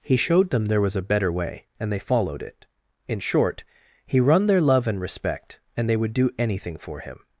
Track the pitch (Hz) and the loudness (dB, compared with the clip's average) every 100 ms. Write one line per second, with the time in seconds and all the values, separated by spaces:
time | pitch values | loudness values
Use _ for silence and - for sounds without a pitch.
0 | - 131 - 170 196 123 107 107 101 101 | 0 0 4 2 4 0 2 2 2 -2
1 | 98 104 95 87 90 - _ _ 107 101 | 0 0 2 -2 -4 -8 _ _ -4 -4
2 | - 123 92 71 55 _ - _ _ _ | 0 0 0 -4 -10 _ -20 _ _ _
3 | - 107 - 160 98 - - _ _ _ | -8 -6 0 2 0 -2 -18 _ _ _
4 | - 131 123 170 208 190 147 131 120 98 | -2 2 4 4 4 2 4 2 2 -4
5 | 90 - 90 71 _ - _ - 113 110 | -4 -4 -4 -6 _ -20 _ -4 0 0
6 | 113 117 127 - 117 95 90 78 - 73 | 0 0 0 0 -2 -2 -6 -10 -10 -10
7 | 69 55 _ _ | -10 -16 _ _